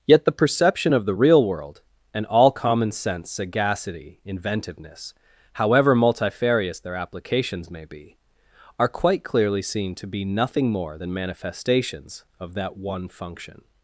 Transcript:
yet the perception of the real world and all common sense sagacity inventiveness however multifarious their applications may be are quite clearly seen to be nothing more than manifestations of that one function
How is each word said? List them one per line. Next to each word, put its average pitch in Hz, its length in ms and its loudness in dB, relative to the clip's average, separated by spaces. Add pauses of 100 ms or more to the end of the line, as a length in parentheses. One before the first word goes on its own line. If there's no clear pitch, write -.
yet 156 200 8
the 151 60 4
perception 170 640 2
of 113 140 2
the 98 80 0
real 135 340 6
world 76 360 -6 (320)
and 107 120 -4
all 123 260 6
common 117 400 0
sense 90 400 -6
sagacity 98 960 -6
inventiveness 95 880 -8 (400)
however 127 420 4
multifarious 117 840 2
their 90 160 -10
applications 90 720 -6
may 80 160 -12
be 78 320 -20 (640)
are 123 100 4
quite 180 340 0
clearly 101 380 0
seen 95 340 -4
to - 120 -12
be 98 180 -6
nothing 117 460 0
more 85 260 -4
than 87 180 -8
manifestations 92 1120 -4 (160)
of 90 160 -12
that 95 220 -6
one 95 320 -8
function - 540 -14 (220)